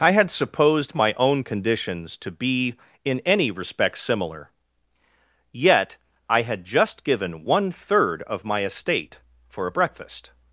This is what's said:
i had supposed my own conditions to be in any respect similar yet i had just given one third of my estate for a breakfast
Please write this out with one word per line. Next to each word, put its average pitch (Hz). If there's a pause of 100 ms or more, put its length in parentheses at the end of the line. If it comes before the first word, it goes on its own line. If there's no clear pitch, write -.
i 170
had 202
supposed 151
my 110
own 135
conditions 101
to -
be 127 (320)
in 131
any 180
respect 92
similar 80 (1000)
yet 127 (300)
i 113
had 110
just 139
given 90
one 180
third 98
of 101
my 104
estate 98 (300)
for 92
a 90
breakfast - (220)